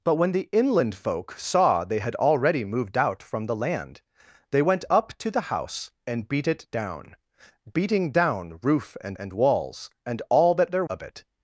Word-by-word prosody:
But 165 -2 +3
when 175 +4 +2
the 185 +1 -2
inland 220 - +3
folk 100 - -5
saw 85 - +3
they 105 +4 -2
had 115 +3 -5
already 145 -3 +3
moved 110 -1 -4
out - - +1
from 110 0 -6
the 115 +1 -2
land, 90 - -4 0.5
they 140 +1 +3
went 185 +1 +2
up 220 - +3
to 225 - -3
the - - -2
house - - -5 0.2
and 115 -3 -5
beat 140 +2 -1
it 160 - -1
down, 100 -10 -7 0.6
beating 185 -3 0
down 95 - +1
roof 145 +3 +1
and 95 0 -9
and 100 0 -11
walls 65 -7 +1 0.2
and 120 -2 -5
all 175 +2 +6
that 180 0 +2
there 185 +1 0
of - - -7
it. - - -15
140 Hz, 190 wpm, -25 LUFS, 105-175 Hz, 0.6 s, all